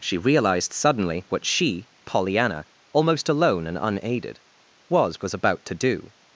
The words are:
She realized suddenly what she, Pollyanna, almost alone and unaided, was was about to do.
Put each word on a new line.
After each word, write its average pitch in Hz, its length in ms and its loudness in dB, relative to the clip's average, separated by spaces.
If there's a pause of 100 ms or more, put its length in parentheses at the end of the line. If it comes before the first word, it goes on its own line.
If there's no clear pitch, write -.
She - 160 -2
realized 101 560 2
suddenly 95 560 0
what - 160 -4
she, 104 420 -2 (180)
Pollyanna, 98 600 0 (260)
almost 160 380 2
alone 139 380 2
and 85 120 -4
unaided, 101 600 -4 (500)
was 127 320 0
was 98 120 -4
about 95 320 0
to 95 100 -6
do. 85 360 -2 (240)